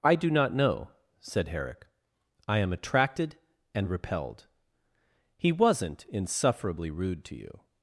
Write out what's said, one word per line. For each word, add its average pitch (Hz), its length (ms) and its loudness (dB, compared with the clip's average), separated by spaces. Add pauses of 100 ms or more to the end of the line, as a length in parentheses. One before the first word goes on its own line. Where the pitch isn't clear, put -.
'I 156 120 6
do 170 160 0
not 147 220 2
know,' 131 380 0 (280)
said - 280 -2
Herrick. 73 380 -8 (600)
'I 107 120 2
am 92 140 0
attracted 139 640 0 (380)
and 98 140 -2
repelled. 78 580 -6 (880)
He 175 140 2
wasn't 165 580 2
insufferably 90 800 -2
rude 87 340 -4
to - 100 -14
you.' 50 260 -16 (220)